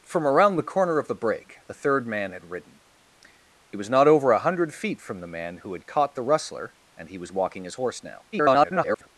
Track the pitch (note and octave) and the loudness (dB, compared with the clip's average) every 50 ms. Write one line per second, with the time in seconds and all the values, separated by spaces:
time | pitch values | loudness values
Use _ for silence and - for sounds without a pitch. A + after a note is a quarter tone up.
0 | _ - - F3+ D#3 C#3+ C#3 D#3 G3 G#3 F#3+ D#3+ - - - F#3+ F#3 F3 D#3+ D3+ | _ -4 -4 0 2 4 4 6 4 4 2 0 -4 -2 0 0 0 2 0 -2
1 | B2+ - A#2 F2+ A#2 A2 F#2 D2+ - - - - _ - - - - C#3+ C#3 C3+ | -2 -4 -6 -4 -2 -2 -2 -2 -6 -18 -20 -20 _ -18 -16 -4 0 0 0 0
2 | A#2+ A#2 G#2+ G#2 G2+ F#2+ F2+ F2+ F2 E2+ F2+ F2 - - - _ _ _ _ _ | -2 -4 -4 -4 -6 -6 -8 -14 -14 -12 -12 -12 -12 -16 -20 _ _ _ _ _
3 | _ _ _ _ _ - _ _ _ _ _ _ _ _ - G2+ G2+ G#2 C3 C3 | _ _ _ _ _ -20 _ _ _ _ _ _ _ _ -12 -10 -4 0 4 6
4 | C#3+ D3+ D#3 D3+ C3+ C3 A2 G2+ - D#3+ F#3 E3+ F3 D#3 - - - G#3+ D#3+ - | 8 8 6 6 6 4 4 4 4 0 0 0 -2 -4 -4 -8 -6 -6 -6 -8
5 | - - A2+ F2+ F2 F2 E2+ E2 E2 E2+ F2+ F2 - A2 F#2 E2+ - - - D3+ | -8 -12 -12 -10 -10 -10 -10 -8 -8 -8 -10 -12 -10 -10 -10 -10 -12 -4 0 0
6 | C#3+ C#3 _ C3+ A#2+ B2 D3+ D#3 - - - - - - _ _ _ _ _ - | 0 0 _ -8 0 0 0 0 0 -8 -12 -12 -12 -14 _ _ _ _ _ -20
7 | E2+ D#2+ F#2+ F#2 F2 F2+ F#2 F#2+ F#2 F2+ - G2 F#2 F2+ - - B2+ A#2 - - | -16 -14 -12 -12 -12 -8 -2 -2 -2 -2 -4 -10 -14 -12 -8 -6 -6 -6 -6 -8
8 | - D2+ G1+ - _ _ - G#3+ D3+ C#3 C3 C#3 D3+ E3+ F#3 F3+ D3+ - - - | -16 -16 -18 -18 _ _ -2 2 2 4 6 6 4 4 2 -2 0 -2 -4 -4
9 | - _ _ | -6 _ _